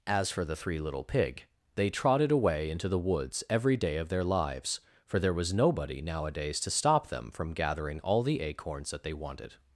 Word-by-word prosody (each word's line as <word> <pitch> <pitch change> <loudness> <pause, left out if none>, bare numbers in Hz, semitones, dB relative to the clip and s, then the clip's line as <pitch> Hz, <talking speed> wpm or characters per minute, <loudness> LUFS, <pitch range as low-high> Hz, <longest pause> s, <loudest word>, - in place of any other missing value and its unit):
As 100 -1 +2
for 90 - -2
the 80 -2 -4
three 80 +1 -4
little 75 0 -5
pig, - - 0 0.3
they 100 0 +2
trotted 140 +6 +4
away 80 - +3
into 85 +4 -3
the 95 -1 +2
woods 90 -8 -1
every 130 +4 +4
day 80 -10 0
of 80 0 -4
their 90 -1 0
lives, 80 -8 0 0.3
for - - 0
there 95 -1 +3
was 85 +1 -1
nobody 110 - +2
nowadays 75 -2 -3
to - - -1
stop - - +5
them 60 -1 -8
from 80 -2 -6
gathering 75 -1 -2
all 105 +7 +2
the 145 +2 +1
acorns 75 -1 -6
that - - -9
they 80 - -5
wanted. 75 -5 -10
85 Hz, 205 wpm, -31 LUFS, 75-100 Hz, 0.3 s, stop